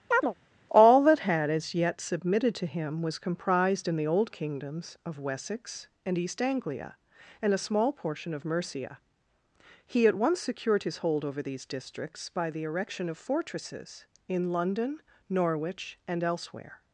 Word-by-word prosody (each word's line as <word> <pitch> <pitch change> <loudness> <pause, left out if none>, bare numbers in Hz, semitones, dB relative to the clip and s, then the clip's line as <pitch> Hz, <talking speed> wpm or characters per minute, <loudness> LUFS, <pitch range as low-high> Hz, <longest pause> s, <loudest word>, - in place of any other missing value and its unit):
All 230 +5 +11
that 315 +1 +7
had 160 -6 +1
as 160 +3 -2
yet 170 0 0
submitted 190 +7 0
to 180 - -4
him 160 -1 -5
was 160 -1 -3
comprised 185 +1 +1
in 170 - 0
the 155 -1 -1
old 195 +8 +2
kingdoms 150 +1 -8
of 165 -3 -9
Wessex 140 - -7 0.2
and 185 -1 -1
East 175 +5 -4
Anglia, 255 -1 -3 0.5
and 210 -2 +3
a 195 - +3
small 215 +7 +1
portion 165 - -6
of 145 +1 -8
Mercia. 170 +2 -4 0.9
He 235 -3 +3
at 210 - +7
once 250 - +2
secured 215 -4 0
his 175 - -4
hold 155 -3 -1
over 145 0 -4
these 135 -2 -8
districts 140 +3 -9
by 170 -4 -3
the 160 0 -7
erection 175 +2 -4
of 160 - -8
fortresses 305 - -6 0.2
in 180 -1 -1
London, 215 - -1 0.3
Norwich, 175 -2 -2
and 175 -1 -3
elsewhere. 170 0 -5
175 Hz, 155 wpm, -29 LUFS, 160-210 Hz, 0.9 s, All